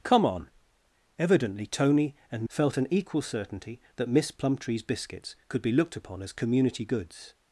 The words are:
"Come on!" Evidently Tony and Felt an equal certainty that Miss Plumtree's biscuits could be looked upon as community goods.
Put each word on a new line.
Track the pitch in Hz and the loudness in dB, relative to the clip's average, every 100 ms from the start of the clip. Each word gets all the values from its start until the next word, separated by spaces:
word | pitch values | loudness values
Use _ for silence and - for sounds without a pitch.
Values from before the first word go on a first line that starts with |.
"Come | - 247 | 6 4
on!" | 143 92 - _ _ _ _ _ _ - | 4 0 -10 _ _ _ _ _ _ -4
Evidently | 170 180 113 101 104 | 2 4 2 -4 -8
Tony | - 139 147 147 - _ | 0 4 4 2 -6 _
and | 113 113 | -8 -4
Felt | - 147 - | 0 0 0
an | 127 | 0
equal | 196 190 156 | 0 0 -4
certainty | - 113 98 98 - 120 _ - | -4 -6 -6 -10 -12 -16 _ -6
that | 120 | 2
Miss | 131 156 | 2 2
Plumtree's | - 139 135 - 113 | -2 -2 -2 -2 -4
biscuits | - 117 - - - - _ | -4 -6 -6 -14 -16 -20 _
could | 127 | -2
be | 117 | 2
looked | 131 165 - | 2 0 -6
upon | - 92 | -12 -12
as | 95 | -12
community | - 117 127 131 - | -6 0 4 2 0
goods. | 110 117 85 - - _ _ | -4 -4 -4 -14 -20 _ _